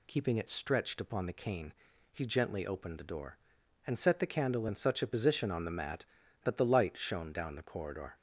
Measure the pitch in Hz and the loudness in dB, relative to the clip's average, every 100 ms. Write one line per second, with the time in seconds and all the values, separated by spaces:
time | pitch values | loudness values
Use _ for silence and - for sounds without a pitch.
0 | - 147 135 113 - - - 131 - - | -2 0 2 0 0 -4 2 2 2 -6
1 | 101 107 90 - 113 90 76 - - _ | -4 -2 -4 -4 -4 -4 -6 -14 -20 _
2 | _ - 123 127 120 104 95 95 90 78 | _ -6 0 2 2 0 -2 -4 -4 -8
3 | 76 82 69 - _ _ _ _ - 120 | -6 -6 -6 -14 _ _ _ _ -4 2
4 | 180 175 180 - 131 123 110 101 135 - | 2 2 0 0 0 0 0 2 0 2
5 | 123 117 131 151 107 85 82 85 73 78 | 0 4 4 4 0 0 -2 -2 -4 -6
6 | - _ _ _ - - 120 127 98 - | -12 _ _ _ -2 2 6 6 6 0
7 | - 92 82 78 82 73 - 90 76 71 | -4 -4 -4 -4 -4 -6 -8 -6 -6 -6
8 | 71 - | -10 -12